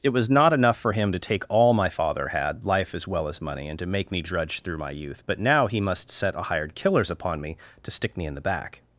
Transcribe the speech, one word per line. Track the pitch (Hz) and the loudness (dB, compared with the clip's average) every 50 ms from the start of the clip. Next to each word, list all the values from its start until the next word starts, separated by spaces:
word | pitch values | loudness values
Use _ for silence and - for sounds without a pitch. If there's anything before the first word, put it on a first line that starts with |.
| - | 0
"It | 139 | 2
was | 120 127 113 113 | 2 2 2 4
not | 135 139 151 165 | 6 6 6 6
enough | 160 135 123 120 110 | 6 6 6 4 4
for | - - 113 101 | 4 0 0 2
him | 110 104 101 | 2 2 2
to | 90 90 | 0 -2
take | - - 113 95 - | 0 -2 -2 -2 0
all | - 104 110 117 120 120 | 2 4 6 6 6 6
my | 107 95 90 | 4 2 0
father | - - 80 78 73 71 69 71 | 0 0 0 0 0 -2 -4 -2
had, | - 78 69 73 78 - 101 | -2 -2 -2 -2 -4 -4 -2
life | 95 92 95 92 - - | 0 0 0 0 -2 -6
as | 87 - | -8 -6
well | 92 92 82 80 | -4 -4 -4 -2
as | 76 76 - | -4 -6 -6
money, | 78 76 71 67 69 | -8 -8 -8 -8 -8
and | 76 78 | -10 -8
to | 82 90 | -6 -4
make | 87 98 98 92 - | -4 -2 -4 -4 -4
me | 98 87 | -4 -6
drudge | 80 82 90 85 80 80 - - | -4 -2 -2 -2 -2 -4 -6 -8
through | _ 92 82 78 | _ -8 -6 -6
my | 73 69 | -8 -8
youth, | 71 73 76 71 69 - - | -8 -10 -10 -10 -12 -10 -6
but | - 101 101 | -6 -4 0
now | 104 127 147 151 127 | 2 2 4 4 2
he | 95 113 110 | 2 0 0
must | 101 98 90 - - - | 0 0 -2 -2 -4 -6
set | - - 101 98 78 | -4 -2 -2 -2 -2
a | 78 | -4
hired | 90 - 87 80 78 78 - | -4 -2 -2 -2 -2 -4 -8
killers | - - 196 196 139 98 85 | -2 0 2 2 4 2 0
upon | 82 - - 90 82 76 | -4 -4 -4 -4 -4 -4
me | 73 78 82 - - - - - - | -6 -8 -10 -10 -14 -20 -20 -14 -8
to | - | -6
stick | - - - - _ | -4 -2 -4 -4 _
me | 92 82 | -6 -6
in | 76 69 | -6 -6
the | 71 | -4
back!" | - 95 95 78 - - - - _ _ _ | -4 -2 -2 -2 -6 -10 -16 -20 _ _ _